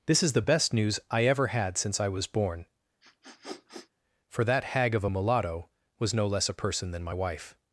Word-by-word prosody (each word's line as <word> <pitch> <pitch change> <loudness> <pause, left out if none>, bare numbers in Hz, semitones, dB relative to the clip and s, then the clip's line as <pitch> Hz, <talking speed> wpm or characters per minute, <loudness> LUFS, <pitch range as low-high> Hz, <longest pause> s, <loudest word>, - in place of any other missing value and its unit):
This 160 +3 +6
is 165 -7 +3
the - - +3
best 150 +2 +3
news 105 -3 +1
I 115 +1 +2
ever 135 0 +4
had 105 -7 -2
since 105 0 0
I 100 - 0
was 95 0 -3
born; 90 -6 -3 1.6
for 120 - -1
that 125 +3 +2
hag 125 -3 +1
of 115 -3 0
a 100 - +1
mulatto 95 -4 -1 0.3
was 115 -1 0
no 105 -3 +1
less 100 -1 +1
a - - -6
person 95 -2 -3
than 85 0 -8
my 85 +1 -7
wife. 90 -3 -6
105 Hz, 200 wpm, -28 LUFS, 95-120 Hz, 1.6 s, This